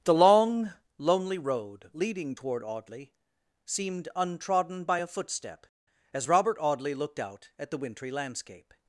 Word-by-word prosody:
The 170 - +6
long, 215 +5 +8 0.2
lonely 185 +5 +2
road 120 - -5
leading 180 -6 -3
toward 130 -2 -5
Audley 110 +5 -11 0.5
seemed 185 -3 -3
untrodden 185 0 -1
by 180 0 +2
a 175 0 -3
footstep, 180 +2 -7 0.5
as 135 +2 -3
Robert 200 +6 +5
Audley 145 -1 0
looked 150 +1 -6
out 100 +1 -8
at 145 - -10
the 155 - -3
wintry 130 -1 -8
landscape. 140 -3 -8
160 Hz, 140 wpm, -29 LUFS, 135-185 Hz, 0.5 s, long